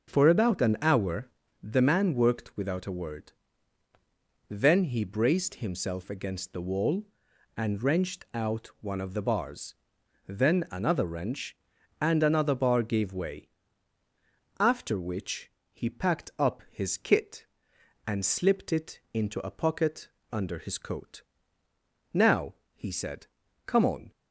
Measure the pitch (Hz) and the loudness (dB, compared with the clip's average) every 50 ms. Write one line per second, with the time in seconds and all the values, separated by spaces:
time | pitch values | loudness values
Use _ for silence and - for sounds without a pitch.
0 | _ - - 139 143 156 170 185 226 240 202 - 127 113 107 - - 160 151 117 | _ -2 2 6 6 6 6 6 4 2 2 2 2 2 2 2 2 2 4 4
1 | 98 92 85 104 135 _ _ _ _ _ _ _ - 107 110 131 127 135 160 190 | 2 0 -4 -4 -6 _ _ _ _ _ _ _ -14 -2 2 2 4 4 4 2
2 | 202 190 139 120 120 120 120 - - - _ - 95 95 92 92 - 101 92 90 | 2 2 2 4 4 4 2 0 -6 -12 _ -6 -4 -4 -4 -4 -4 -6 -6 -4
3 | 87 78 76 78 - - _ _ _ _ _ _ _ _ _ _ _ _ _ _ | -6 -6 -8 -10 -14 -18 _ _ _ _ _ _ _ _ _ _ _ _ _ _
4 | _ _ _ _ _ _ _ _ _ _ 104 101 117 143 170 196 185 143 120 117 | _ _ _ _ _ _ _ _ _ _ -6 2 4 6 6 6 2 2 0 -2
5 | 107 92 98 107 113 131 165 185 - - - - 123 98 90 - - 101 92 95 | -2 -2 0 2 2 4 2 2 -2 -6 -8 -6 -6 -6 -4 -4 -4 -4 -4 -6
6 | - - 104 95 - 95 95 90 - - - 90 90 92 95 95 101 123 170 202 | -6 -8 -8 -6 -6 -6 -6 -6 -8 -8 -8 -6 -4 -2 0 0 2 0 0 -2
7 | 208 _ _ _ _ _ _ _ _ _ _ - 113 107 104 95 117 135 151 180 | -6 _ _ _ _ _ _ _ _ _ _ -4 -2 -2 -2 0 0 0 2 2
8 | 185 180 - - - _ - 117 110 110 110 110 - - _ _ - 101 98 95 | 0 -2 -4 -14 -16 _ -6 -4 -2 -2 -2 -4 -8 -14 _ _ -6 -4 -4 -4
9 | 95 95 95 104 101 120 113 95 73 67 76 - - - - _ _ _ _ _ | -4 -2 -4 -2 0 0 0 0 -2 -6 -12 -14 -16 -16 -18 _ _ _ _ _
10 | _ _ _ _ _ - 98 98 127 151 180 185 165 - 92 92 101 139 175 147 | _ _ _ _ _ -12 0 2 4 4 4 2 0 -2 -6 -2 0 0 2 2
11 | 104 85 82 82 85 107 139 - - - - _ _ _ _ _ _ _ _ _ | 0 -2 -2 -4 -4 -6 -6 -6 -8 -12 -14 _ _ _ _ _ _ _ _ _
12 | 147 160 165 156 151 151 160 156 147 147 139 131 135 123 123 123 113 104 113 110 | 0 2 4 4 4 4 4 2 2 0 0 2 2 2 2 2 2 2 0 0
13 | 107 92 95 92 87 78 73 73 - _ _ _ _ _ _ _ _ _ _ _ | 0 0 -4 -4 -4 -4 -6 -10 -14 _ _ _ _ _ _ _ _ _ _ _
14 | _ _ _ _ _ _ _ _ _ _ _ _ 196 226 247 - - - 110 92 | _ _ _ _ _ _ _ _ _ _ _ _ 2 2 2 0 -2 -4 -2 -2
15 | 87 87 87 98 - - - - - _ _ _ _ _ _ - - 113 - - | -2 -4 -4 -4 -4 -6 -10 -10 -10 _ _ _ _ _ _ -6 -6 -6 -4 0
16 | - 185 165 - - - _ - 147 127 - - - - _ - 98 92 - - | 0 0 0 0 -4 -18 _ 0 0 0 0 -2 -20 -20 _ -6 -4 -4 -4 -8
17 | _ - 214 - - - - - - _ _ _ _ _ _ _ _ _ _ _ | _ 2 2 2 2 -4 -20 -20 -20 _ _ _ _ _ _ _ _ _ _ _
18 | _ - 104 98 98 - - - 170 190 190 190 - - 165 160 160 - - - | _ -4 -2 -2 -2 -2 -2 2 2 2 2 2 -2 -2 -2 -2 -2 -6 -20 -20
19 | _ _ - 113 107 104 - - - 104 - - - 160 156 - 165 151 156 - | _ _ -2 -2 -2 -2 -2 -4 -6 -6 -6 -2 -2 -2 0 0 -2 -2 -2 -6
20 | - _ _ _ _ _ - 107 101 87 90 80 - 101 - - - - 87 73 | -20 _ _ _ _ _ -4 -4 -2 -2 -4 -6 -6 -8 -10 -10 -8 -8 -8 -8
21 | - _ - - _ _ _ _ _ _ _ _ _ _ _ _ _ _ _ _ | -8 _ -20 -20 _ _ _ _ _ _ _ _ _ _ _ _ _ _ _ _
22 | _ _ - 175 214 220 143 90 76 67 - _ _ _ _ _ - 98 90 - | _ _ 0 2 4 4 4 2 0 -6 -12 _ _ _ _ _ -8 -8 -6 -6
23 | - 80 71 69 - _ _ _ _ _ _ _ _ - - 240 180 113 - - | -6 -8 -8 -10 -14 _ _ _ _ _ _ _ _ 0 2 2 2 2 0 -4
24 | - 101 _ _ _ _ | -12 -18 _ _ _ _